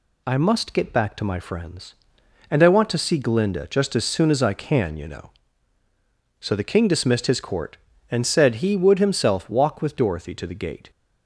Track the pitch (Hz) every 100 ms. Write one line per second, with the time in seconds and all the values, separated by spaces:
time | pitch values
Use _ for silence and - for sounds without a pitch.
0 | _ _ - 135 175 226 - - - 120
1 | 104 - 104 90 - 87 82 87 - _
2 | _ _ _ _ - 151 170 196 214 170
3 | - 165 123 113 104 85 73 131 143 120
4 | - - 160 139 117 98 - 143 87 78
5 | 76 69 - _ _ _ _ _ _ _
6 | _ _ _ _ - 101 104 214 226 160
7 | 127 120 - 127 - 90 - - _ _
8 | _ 120 123 - 139 113 185 202 185 196
9 | 202 185 113 95 - 113 147 - 151 -
10 | 113 85 - - 87 92 85 - - _
11 | _ _